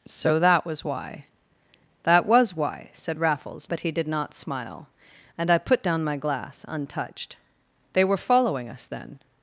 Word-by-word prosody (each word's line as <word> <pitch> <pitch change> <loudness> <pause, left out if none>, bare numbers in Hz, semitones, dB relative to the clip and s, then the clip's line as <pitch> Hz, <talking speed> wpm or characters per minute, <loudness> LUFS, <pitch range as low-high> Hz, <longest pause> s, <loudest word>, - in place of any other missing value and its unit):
"So 155 0 +2
that 175 -1 +5
was 160 -3 -1
why," - - -7 0.8
"That 175 +1 +6
was 230 -3 +5
why," 150 -2 -4
said 160 -1 -6
Raffles; 160 -3 -2
but 170 - -4
he 170 - -2
did 160 0 -2
not 155 -1 -3
smile, - - -8 0.5
and 170 +1 -1
I 170 - +8
put 255 +9 +1
down 165 -3 0
my 150 -1 -2
glass 140 -1 -5
untouched. 145 -3 -7 0.6
"They 185 - +6
were 195 +1 +2
following 235 - +2
us - - -11
then!" - - -12
165 Hz, 165 wpm, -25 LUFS, 150-180 Hz, 0.8 s, I